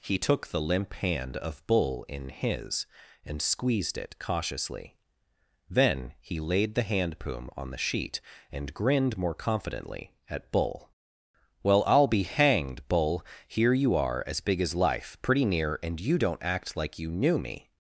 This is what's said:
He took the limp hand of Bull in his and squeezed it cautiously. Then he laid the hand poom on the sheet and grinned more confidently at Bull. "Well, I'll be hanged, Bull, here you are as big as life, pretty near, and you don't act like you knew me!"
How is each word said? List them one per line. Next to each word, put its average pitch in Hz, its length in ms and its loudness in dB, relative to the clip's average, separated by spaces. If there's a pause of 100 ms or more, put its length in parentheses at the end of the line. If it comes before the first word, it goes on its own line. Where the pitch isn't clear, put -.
He 95 160 0
took - 300 2
the 80 140 -2
limp 90 340 0
hand 65 420 -2
of - 300 -8
Bull 69 420 2
in 69 200 -8
his 65 580 -4 (360)
and 76 160 -6
squeezed - 600 0
it - 200 -10
cautiously. 67 760 -4 (720)
Then 87 500 2
he 82 200 -6
laid 95 340 0
the 117 80 2
hand 92 380 -2
poom 64 360 -6
on 67 140 -6
the 65 80 -6
sheet - 420 -4 (320)
and 71 220 -6
grinned 131 420 2
more 87 200 -2
confidently - 800 -4 (120)
at - 240 -8
Bull. 65 380 0 (720)
"Well, 101 240 4
I'll 135 220 6
be 107 160 2
hanged, 90 640 0
Bull, 85 360 2 (240)
here 120 280 4
you 131 180 4
are 65 320 0
as - 160 -6
big 95 180 0
as 85 140 0
life, 85 480 0
pretty 131 240 2
near, 80 380 0
and 82 180 -4
you 139 160 0
don't 87 240 0
act 90 340 -4
like 78 220 -4
you 80 140 -4
knew 131 260 2
me!" 60 320 -8 (160)